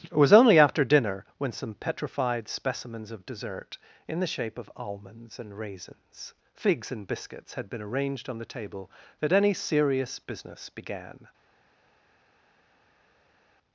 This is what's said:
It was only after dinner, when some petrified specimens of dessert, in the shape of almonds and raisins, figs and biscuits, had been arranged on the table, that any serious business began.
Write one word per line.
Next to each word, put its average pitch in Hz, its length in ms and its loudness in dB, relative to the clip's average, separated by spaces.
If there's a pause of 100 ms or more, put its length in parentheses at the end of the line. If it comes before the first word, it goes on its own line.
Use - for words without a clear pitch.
It - 140 -4
was 147 160 8
only 226 240 10
after 147 260 6
dinner, 113 420 2 (120)
when 135 140 -2
some 113 240 -8
petrified 120 720 -4
specimens 113 640 -8
of 104 140 -12
dessert, 101 520 -10 (300)
in 165 120 -4
the 180 80 0
shape 113 300 -6
of 117 180 -12
almonds 110 640 -12
and 107 180 -12
raisins, - 760 -14 (220)
figs 160 360 -2
and 107 160 -8
biscuits, - 460 -10
had - 160 -8
been 107 120 -8
arranged 131 460 -4
on 117 100 -8
the 113 80 -8
table, 101 460 -10 (280)
that 151 120 0
any 202 220 4
serious 139 680 0
business - 500 -14
began. 98 580 -12 (2500)